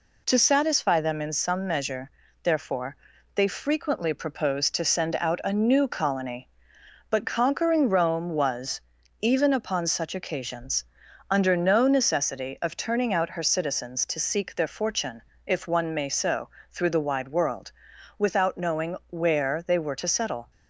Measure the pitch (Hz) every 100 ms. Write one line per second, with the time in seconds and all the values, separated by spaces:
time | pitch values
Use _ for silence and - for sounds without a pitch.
0 | _ _ - 247 - 277 311 285 - 170
1 | 156 156 151 151 - 185 190 151 139 131
2 | 135 _ _ _ 175 156 - 131 127 -
3 | - _ _ - 196 - - 302 311 240
4 | 165 151 156 - 147 139 - - 165 -
5 | 165 160 165 175 196 208 220 277 277 -
6 | 147 135 131 123 - _ _ - - -
7 | _ 214 220 - 254 285 330 320 262 185
8 | 170 165 175 151 139 123 135 - _ _
9 | _ _ 226 262 285 262 - 185 170 -
10 | 160 185 - 143 120 120 127 - - _
11 | - - - 196 185 175 180 214 262 269
12 | 202 156 - 135 131 - 170 - - 233
13 | 247 180 170 - 151 - 156 - 123 127
14 | - 139 - 202 190 - 156 - 220 214
15 | 135 117 _ _ - 180 - 170 160 156
16 | 143 - 185 123 120 - - - 175 160
17 | 143 135 131 156 151 107 - _ - -
18 | - _ 202 196 185 - 175 156 165 180
19 | _ 170 165 151 135 156 175 175 151 131
20 | 175 170 220 123 117 _